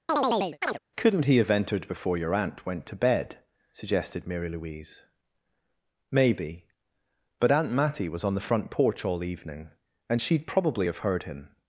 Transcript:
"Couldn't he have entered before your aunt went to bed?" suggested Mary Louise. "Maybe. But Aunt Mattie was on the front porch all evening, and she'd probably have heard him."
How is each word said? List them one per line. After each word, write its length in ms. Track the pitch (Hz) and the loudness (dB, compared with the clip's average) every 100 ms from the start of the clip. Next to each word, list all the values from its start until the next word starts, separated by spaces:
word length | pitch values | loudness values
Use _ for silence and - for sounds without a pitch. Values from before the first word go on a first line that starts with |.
| - 302 254 220 190 147 339 240 _ - | 0 0 2 2 0 -2 4 4 _ 4
"Couldn't 280 | 226 196 | 4 6
he 140 | 135 127 | 6 6
have 120 | 104 | 6
entered 380 | 104 98 98 - | 4 4 -2 -2
before 280 | - 95 87 | -4 -2 0
your 180 | 82 | 0
aunt 300 | 98 92 - | 0 -2 -6
went 220 | - 90 - | -8 -8 -8
to 100 | 98 | -2
bed?" 420 | 127 110 67 - _ _ _ | 0 0 -4 -14 _ _ _
suggested 560 | - 101 98 - 90 90 | -14 -2 -2 0 -8 -6
Mary 200 | 87 85 | -6 -6
Louise. 560 | 82 80 78 78 - _ _ _ _ _ _ _ _ _ _ _ | -8 -10 -10 -12 -14 _ _ _ _ _ _ _ _ _ _ _
"Maybe. 560 | 135 131 101 78 85 _ _ _ _ _ _ _ _ | 2 2 0 -6 -10 _ _ _ _ _ _ _ _
But 100 | 123 | 2
Aunt 220 | 143 117 | 2 0
Mattie 360 | 127 147 - 87 | -2 -2 -2 -6
was 140 | 85 | -4
on 140 | 101 98 | -2 -4
the 100 | - | -2
front 240 | 113 - | -4 -2
porch 340 | - 127 - | 0 0 0
all 200 | 98 87 | -6 -4
evening, 480 | 87 87 - 76 82 _ _ _ _ | -6 -8 -10 -14 -16 _ _ _ _
and 140 | 120 | -2
she'd 260 | - 160 - | 0 0 0
probably 420 | - 175 110 90 | -2 -2 -2 -2
have 120 | - | -2
heard 260 | 104 90 | -2 -2
him." 300 | 82 71 71 _ | -6 -12 -16 _